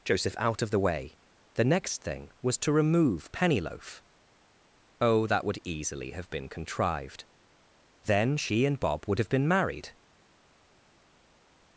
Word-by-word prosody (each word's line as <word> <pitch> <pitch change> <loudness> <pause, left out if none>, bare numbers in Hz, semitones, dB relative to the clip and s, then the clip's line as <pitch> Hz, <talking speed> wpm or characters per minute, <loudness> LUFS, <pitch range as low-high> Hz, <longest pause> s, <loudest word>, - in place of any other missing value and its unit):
Joseph - - +1
out 115 0 0
of 115 -3 -2
the 105 - +3
way, 90 -5 -1 0.4
the - - +3
next - - +1
thing 70 +1 -8
was 125 -1 +1
to 150 - +1
remove 155 +2 +3
Pennyloaf. 175 -7 -1 1.0
Oh, 110 -2 +4
that 105 -2 +1
would 105 -1 -2
easily 75 -6 -5
have - - -11
been 65 - -7
contrived. - - -4 0.8
Then 110 +7 +3
she 120 -3 +2
and 140 -1 0
Bob - - -2
would 100 +1 0
have 115 - 0
been 135 +2 +2
married. 190 +3 +1
115 Hz, 140 wpm, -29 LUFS, 100-140 Hz, 1.0 s, Oh